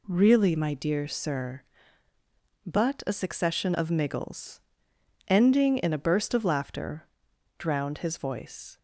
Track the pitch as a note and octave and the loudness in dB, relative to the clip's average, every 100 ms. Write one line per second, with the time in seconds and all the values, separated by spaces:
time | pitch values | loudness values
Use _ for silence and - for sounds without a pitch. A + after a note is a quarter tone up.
0 | - F3 G#3 A#3 G3 D#3 D3+ C#3+ D3+ D3 | -4 4 6 6 4 2 -2 -2 -2 -2
1 | D3 - D#3 C3+ B2+ C3 _ _ _ _ | -4 -6 -6 -4 -6 -10 _ _ _ _
2 | _ _ _ _ _ _ F3+ G3+ B3 C#4 | _ _ _ _ _ _ -4 0 0 -2
3 | - G3+ F3+ - E3+ - F#3+ E3+ D#3+ E3 | -6 -4 -6 -2 -2 0 -2 0 0 0
4 | D3 - - - - - _ _ _ _ | 0 -4 -8 -12 -14 -18 _ _ _ _
5 | _ _ - G3 B3 C4+ C#4 C4+ E3+ D3+ | _ _ 2 6 6 6 2 2 0 0
6 | E3 F#3+ - A#3+ G#3 C#3+ C#3 - - D#3 | 2 0 2 0 0 -2 -4 -8 -8 -10
7 | _ _ _ _ _ _ E3 C#3+ C#3+ D3 | _ _ _ _ _ _ -2 -2 -2 -4
8 | E3+ - C3+ A#2+ - - - - | -6 -4 -6 -6 -10 -18 -20 -20